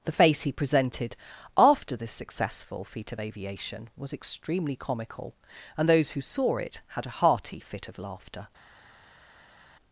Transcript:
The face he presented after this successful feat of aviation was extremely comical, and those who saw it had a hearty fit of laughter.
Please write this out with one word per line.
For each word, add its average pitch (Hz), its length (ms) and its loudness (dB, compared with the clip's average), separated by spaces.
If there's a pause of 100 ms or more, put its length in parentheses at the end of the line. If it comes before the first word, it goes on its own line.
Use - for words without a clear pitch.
The 175 60 -2
face 156 300 6
he 143 100 -2
presented 131 640 0 (400)
after 262 400 6
this 113 160 -6
successful - 720 -2
feat - 280 -10
of 110 100 -8
aviation 104 800 -8
was 139 160 -8
extremely 160 640 -4
comical, - 580 -8 (420)
and 160 120 4
those 165 220 6
who 139 100 -4
saw 214 360 0
it - 320 -6
had - 160 -6
a 120 120 -10
hearty 123 420 2
fit - 320 -12
of - 100 -14
laughter. 98 500 -12 (1400)